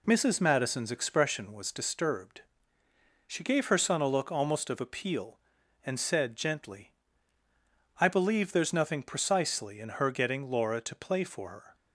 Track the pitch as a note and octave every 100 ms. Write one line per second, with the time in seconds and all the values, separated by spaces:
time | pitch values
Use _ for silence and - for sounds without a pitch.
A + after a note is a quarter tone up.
0 | - A3+ C4+ F#3 E3+ C3+ A#2+ C3 A2+ A#2+
1 | - D#3 C#3+ - G2+ G#2 F#2+ - - -
2 | E3 G#2+ G2 - _ _ _ _ _ _
3 | _ _ _ - E3+ C#4 - F3+ - E3+
4 | C#3+ C3+ - D#3 C#3+ D3+ - B2+ C#3 -
5 | F#3+ C#3+ G2 - _ _ _ _ - C3
6 | - E3 B2+ A2+ D#3+ D#3 - G2 G2+ _
7 | _ _ _ _ _ _ _ _ _ -
8 | F3+ F#3+ F#3 A3 F#3+ F3+ D#3+ E3+ D#3 D3+
9 | - C#3+ - F#3+ D#3+ - G#2 G#2 A2 -
10 | C3+ B2+ B2 C3+ C3+ B2 A2 A2+ - -
11 | - F#3 F3+ - F#2+ G2+ - _ _